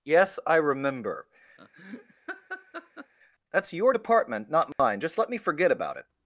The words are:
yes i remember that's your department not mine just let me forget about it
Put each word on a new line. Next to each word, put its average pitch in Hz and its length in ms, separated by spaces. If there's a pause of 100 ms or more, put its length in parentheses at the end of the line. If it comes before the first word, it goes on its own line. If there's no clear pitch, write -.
yes 170 440
i 160 80
remember 135 720 (2250)
that's 190 220
your 226 220
department 165 560
not 160 200
mine 117 300
just 156 180
let 226 140
me 247 80
forget 165 320
about 76 260
it - 100 (200)